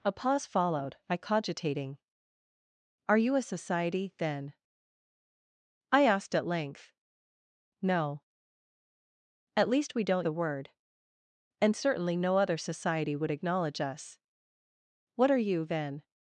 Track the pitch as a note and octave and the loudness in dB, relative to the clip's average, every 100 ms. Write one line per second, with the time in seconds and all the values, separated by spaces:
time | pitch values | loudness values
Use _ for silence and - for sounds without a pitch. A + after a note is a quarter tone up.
0 | G#3 - B3+ C#4 - G3 F3+ D3+ C#3 - | -2 0 0 0 0 0 2 0 -4 -10
1 | - F3+ - G#3+ G#3+ F3 D#3+ C#3+ C3+ C#3 | -6 -6 0 0 0 -4 -2 -2 -6 -10
2 | _ _ _ _ _ _ _ _ _ _ | _ _ _ _ _ _ _ _ _ _
3 | - A3 A#3 C#4 - F3+ - F3 E3+ F#3 | 2 4 4 2 0 -8 -2 -2 0 -2
4 | F#3+ - D#3+ C#3+ C#3 - _ _ _ _ | -6 -4 -4 -4 -8 -14 _ _ _ _
5 | _ _ _ _ _ _ _ _ _ C4+ | _ _ _ _ _ _ _ _ _ 4
6 | C#4 G3 - E3+ D#3 F3 C#3+ - - _ | 6 4 0 -2 0 -4 -4 -10 -20 _
7 | _ _ _ _ _ _ _ _ F#3+ F3+ | _ _ _ _ _ _ _ _ 0 2
8 | D3+ D3 _ _ _ _ _ _ _ _ | 0 -4 _ _ _ _ _ _ _ _
9 | _ _ _ _ _ A3 F#3+ C4+ D4 A#3+ | _ _ _ _ _ 0 2 2 0 -4
10 | G3 F#3 E3+ D#3 E3 C#3 C3+ _ _ _ | 0 0 0 -2 -4 -4 -10 _ _ _
11 | _ _ _ _ _ _ G#3+ G#3 F#3 F3 | _ _ _ _ _ _ 0 2 0 0
12 | F3 F3 F3+ F#3+ F#3+ D#3+ - D#3+ F3 D#3+ | -2 0 2 2 2 0 -4 -4 -2 -2
13 | D3+ D3 D3+ D3 F3 F#3 D#3+ - C#3+ C#3 | -2 -2 -2 -2 -2 -2 -2 -4 -6 -6
14 | - - _ _ _ _ _ _ _ _ | -16 -20 _ _ _ _ _ _ _ _
15 | _ - C4+ C4+ G#3 F3 D#3+ D#3+ D3 C#3+ | _ 2 4 4 2 -2 -2 -4 -4 -10
16 | _ _ | _ _